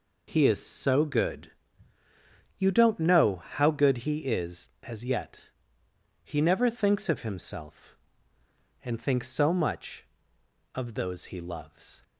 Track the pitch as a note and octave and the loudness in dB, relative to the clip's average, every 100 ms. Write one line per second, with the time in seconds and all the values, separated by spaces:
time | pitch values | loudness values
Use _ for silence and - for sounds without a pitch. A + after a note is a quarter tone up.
0 | _ _ - D#3 C3+ G2+ - - C#3 C3+ | _ _ -4 4 4 4 -4 -4 0 0
1 | D3+ B2 F#2 D2 D2+ _ _ _ - _ | 2 0 0 -4 -16 _ _ _ -20 _
2 | _ _ _ _ _ _ F#3+ F#3+ A#3 A3 | _ _ _ _ _ _ 2 4 4 4
3 | D#3+ F3+ A2+ F#2 - - D3 D3 C#3+ B2 | 4 6 4 2 -10 0 2 4 2 2
4 | B2+ D3+ C3+ G#2 F2 F2 - _ - A2 | -4 -4 -2 -2 -4 -8 -14 _ -12 -8
5 | B2 A2+ D#2+ - - _ _ _ _ _ | -4 -4 -4 -18 -20 _ _ _ _ _
6 | _ _ - D3 D#3+ F#3+ B3 A#3 G3+ G3+ | _ _ -6 0 2 2 0 2 0 2
7 | - C#3 A2+ F#2+ - E2+ D2+ - - _ | 0 -4 -4 -6 -8 -10 -10 -18 -20 _
8 | _ _ _ _ _ _ _ _ B2 A2+ | _ _ _ _ _ _ _ _ -6 -4
9 | - B2+ - - D3 F3+ C3+ F2 - - | 0 -2 -2 0 2 2 0 -2 -12 -16
10 | _ _ _ _ _ _ _ - A#2+ A2+ | _ _ _ _ _ _ _ -8 -6 -4
11 | F#2 F2+ - F2+ F2 E2 D2+ _ - - | -4 -6 -8 -8 -6 -8 -10 _ -16 -16
12 | _ | _